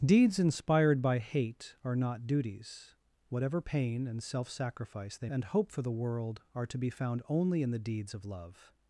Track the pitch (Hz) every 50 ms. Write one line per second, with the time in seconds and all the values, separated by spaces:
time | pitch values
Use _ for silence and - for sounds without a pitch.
0 | 139 135 196 233 247 226 190 196 180 165 - - - - 156 160 156 151 147 131
1 | 123 131 127 123 113 - - 147 120 113 117 _ - - - _ - 127 123 123
2 | 127 123 123 110 120 113 143 147 131 110 98 95 107 - - - - - _ _
3 | _ _ _ _ _ _ 120 123 131 135 156 175 - - - 147 131 120 113 120
4 | 131 123 113 117 - - - 127 120 - - - 135 120 - - 117 - - 104
5 | 98 101 - - - 113 135 127 123 - - 208 208 - - - 123 127 117 113
6 | 120 120 117 117 113 113 110 - _ _ _ 123 120 117 - 127 127 123 - -
7 | 131 123 120 120 - - 147 160 180 185 180 160 139 120 120 117 107 117 110 107
8 | 104 101 - 104 92 101 98 90 85 87 92 - - - _ _ _